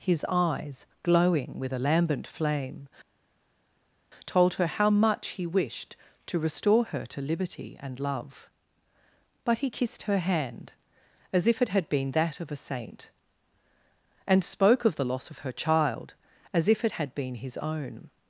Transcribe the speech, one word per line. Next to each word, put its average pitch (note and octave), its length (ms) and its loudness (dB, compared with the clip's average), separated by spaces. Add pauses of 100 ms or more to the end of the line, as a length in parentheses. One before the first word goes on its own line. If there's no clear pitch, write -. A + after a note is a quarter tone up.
His F3 240 2
eyes, D3 600 -2 (160)
glowing E3+ 560 2
with C3 120 -4
a C3 60 -2
lambent D3 480 2
flame, C#3 640 -4 (1400)
told F3+ 280 4
her F3 140 0
how G#3 220 2
much G#3 420 2
he F3+ 140 -6
wished E3 520 -2 (300)
to E3+ 120 -2
restore G#3 460 2
her B2 220 -6
to - 140 -8
liberty D3 600 -4
and B2+ 180 -8
love; C#3 500 -6 (960)
but A#3 160 0
he C4+ 100 -2
kissed - 340 -4
her G3+ 160 2
hand, D#3+ 520 -2 (600)
as F3+ 160 4
if A#3 120 2
it B3 60 4
had F#3 220 0
been C3+ 240 0
that D#3+ 260 0
of D#3 100 -8
a D3+ 60 -6
saint; - 560 -8 (1120)
and F#3+ 200 4
spoke A3 400 4
of F#3 100 4
the C#3+ 100 -2
loss B2+ 240 -4
of C#3 100 -14
her C3+ 120 -6
child, D3+ 640 0 (380)
as E3 160 4
if A3 160 4
it A3 80 0
had C#3 200 -4
been B2+ 220 -4
his A#2+ 220 -8
own. D3 540 -6 (180)